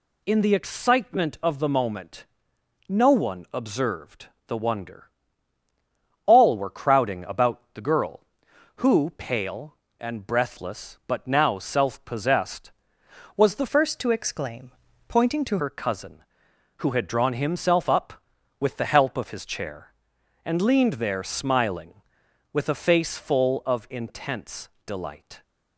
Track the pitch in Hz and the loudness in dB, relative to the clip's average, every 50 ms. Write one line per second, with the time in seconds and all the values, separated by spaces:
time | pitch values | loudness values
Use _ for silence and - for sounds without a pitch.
0 | _ _ _ _ _ - 220 220 202 214 202 185 - - - - - 247 247 262 | _ _ _ _ _ 0 2 2 4 4 2 2 0 -6 -14 -2 2 2 2 2
1 | 196 _ - 190 170 151 - - - 170 147 135 151 147 139 131 127 113 104 98 | 2 _ -4 -2 -2 -2 -4 -2 -2 -2 -2 0 -2 0 2 2 0 0 -4 -6
2 | 87 82 - - - _ _ _ _ _ _ _ _ _ _ _ _ - 190 208 | -10 _ -20 -20 -20 _ _ _ _ _ _ _ _ _ _ _ _ -4 0 4
3 | 240 277 294 214 139 104 92 90 85 _ - 127 117 104 101 123 131 117 95 80 | 4 4 4 4 2 -2 -4 -6 -10 _ -8 -8 -8 -6 -4 -2 -2 -2 -2 -6
4 | 76 _ - _ - - _ _ _ _ 120 113 107 117 113 101 90 85 90 95 | -10 _ -20 _ -20 -20 _ _ _ _ -6 -2 -2 -2 -2 -2 -6 -12 -16 -20
5 | - _ _ _ _ _ _ _ _ _ _ _ _ _ _ _ _ _ _ _ | -20 _ _ _ _ _ _ _ _ _ _ _ _ _ _ _ _ _ _ _
6 | _ _ _ _ _ - 226 254 240 170 120 98 98 95 _ - - 139 135 135 | _ _ _ _ _ 8 8 8 8 6 4 0 -6 -8 _ -4 4 4 4 4
7 | 123 101 95 90 90 92 101 - 123 123 110 _ _ _ _ - 107 143 160 147 | 4 0 -6 -8 -8 -8 0 2 2 0 0 _ _ _ _ -8 -4 -2 0 0
8 | 107 82 73 - _ _ _ _ _ _ _ _ _ _ _ - - 269 240 160 | 0 -4 -8 -14 _ _ _ _ _ _ _ _ _ _ _ 0 2 4 4 4
9 | 143 170 _ - - - 127 113 98 95 90 110 143 147 _ _ _ _ _ _ | 2 0 _ -12 -6 -4 -4 -4 -4 -6 -8 -10 -12 -14 _ _ _ _ _ _
10 | 117 117 117 110 98 101 117 120 123 - - - 90 90 107 - - - - _ | -10 -8 -8 -8 -6 0 0 0 0 0 -4 -10 -10 -10 -10 -10 -14 -18 -20 _
11 | _ - 123 113 _ 131 135 143 156 131 104 95 - - - 143 139 131 - - | _ -6 -6 -6 _ 0 2 2 2 2 0 -4 -10 -2 0 0 0 0 -2 -10
12 | _ - 120 110 92 127 135 113 92 - - - - - _ _ _ _ _ _ | _ -10 -8 -4 0 2 2 2 0 -4 -10 -16 -18 -20 _ _ _ _ _ _
13 | _ _ - - - - _ - 214 202 - - 277 - - 294 320 302 - _ | _ _ -20 -20 -20 -14 _ 2 2 4 4 -2 -6 0 2 0 0 0 -4 _
14 | - 240 226 226 - - - - 143 120 117 123 135 123 _ _ _ _ _ _ | -2 -2 -2 -2 -4 -8 -8 -6 -8 -8 -8 -12 -18 -20 _ _ _ _ _ _
15 | _ _ - 233 240 240 - 302 277 - 208 180 147 135 _ - - 123 107 - | _ _ 2 2 2 2 0 -2 -2 -2 -2 -2 -2 -4 _ -4 -4 -4 -4 -4
16 | - 87 76 80 _ _ _ _ _ _ _ _ _ _ _ _ - 143 120 127 | -8 -18 -18 -20 _ _ _ _ _ _ _ _ _ _ _ _ -4 -2 -2 -2
17 | 107 87 117 117 120 131 123 120 143 147 175 - - 180 175 180 - - 131 185 | -2 0 0 0 0 0 0 -2 -2 -4 -4 -2 2 2 2 2 4 2 0 0
18 | - - - _ _ _ _ _ _ _ _ _ 139 139 - - 127 - - 147 | 0 -4 -20 _ _ _ _ _ _ _ _ _ -4 -4 -2 -4 -4 4 6 6
19 | 135 131 _ 139 113 - - 95 - - - - 95 78 73 76 - _ _ _ | 6 6 _ -8 -8 -8 -10 -14 -10 -10 -8 -6 -6 -8 -8 -14 -20 _ _ _
20 | _ _ _ _ _ _ _ _ _ - 165 175 190 233 269 269 254 233 156 110 | _ _ _ _ _ _ _ _ _ -2 0 0 2 4 4 4 4 2 0 0
21 | 113 104 98 95 92 - - - - 135 131 127 120 104 90 85 82 85 - 101 | -2 -2 -2 -2 -4 -6 -8 -6 -2 0 2 2 2 0 -2 -6 -10 -14 -20 _
22 | _ _ _ _ _ _ _ _ _ _ - 147 - - 143 - - - 170 170 | _ _ _ _ _ _ _ _ _ _ -6 -4 -2 -2 -6 -2 2 2 2 2
23 | 160 - - - - - 156 131 131 127 131 131 - 127 127 117 107 - 131 123 | 2 -4 -10 -12 -4 0 2 2 2 2 0 -2 -2 -2 -2 -2 -4 -10 -8 -8
24 | 117 110 - - - - 131 104 - - - - - - _ _ _ - 104 95 | -8 -8 -10 -12 -8 -8 -8 -8 -10 -14 -16 -16 -16 -18 _ _ _ -8 -8 -6
25 | 87 76 73 - _ _ - - _ _ _ _ _ _ _ | -6 -8 -10 -14 _ _ -20 -20 _ _ _ _ _ _ _